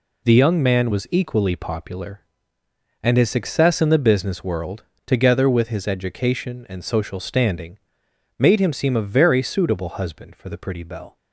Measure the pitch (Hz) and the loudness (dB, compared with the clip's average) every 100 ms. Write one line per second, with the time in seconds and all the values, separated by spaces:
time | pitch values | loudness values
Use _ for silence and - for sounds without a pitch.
0 | _ _ 117 117 143 175 127 123 120 104 | _ _ 4 6 6 2 2 2 2 -2
1 | - 180 180 110 98 87 - 87 - 92 | -2 -2 0 0 0 -2 -6 -8 -8 -10
2 | 95 101 _ _ _ _ _ _ _ _ | -10 -12 _ _ _ _ _ _ _ _
3 | 113 123 120 123 - - 165 165 156 156 | 0 2 2 -2 -4 2 2 4 2 4
4 | 120 101 95 90 92 85 82 104 _ _ | 4 2 0 -6 -6 -6 -6 -12 _ _
5 | - 123 127 123 135 123 113 110 104 95 | -4 2 2 4 2 2 0 -4 -4 -4
6 | 92 - 127 131 127 123 120 92 - 113 | -6 -4 -2 -2 -8 -12 -12 -12 -2 -2
7 | 104 95 - 127 117 85 82 98 _ _ | -2 -8 -4 -2 0 -2 -10 -16 _ _
8 | _ _ _ _ 139 208 190 - 135 123 | _ _ _ _ 2 4 2 0 -2 -2
9 | 101 113 165 127 127 - 165 95 87 - | 0 2 4 2 0 -2 0 -2 -4 -6
10 | 90 - 82 - 95 87 - 87 82 85 | -8 -8 -20 -16 -14 -10 -8 -10 -10 -14
11 | 110 _ _ | -16 _ _